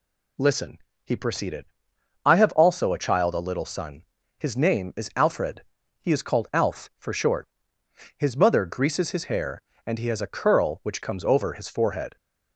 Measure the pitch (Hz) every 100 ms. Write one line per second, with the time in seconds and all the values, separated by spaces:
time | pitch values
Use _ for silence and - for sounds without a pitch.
0 | _ _ _ - 139 - 82 - _ _
1 | _ 123 123 - 98 76 - _ _ _
2 | _ _ 139 175 208 - 175 175 101 85
3 | - 92 87 85 87 87 80 - 78 76
4 | _ _ _ _ 143 110 165 123 92 -
5 | 110 - 156 - 85 - - _ _ _
6 | - 151 - 123 107 165 113 - - _
7 | - 104 143 90 - _ _ _ _ _
8 | - _ 147 120 214 131 90 - 139 -
9 | 170 175 - 104 73 69 _ _ - 113
10 | 120 110 104 - 208 170 82 78 104 -
11 | - 95 85 135 175 - - - 110 95
12 | - - _ _ _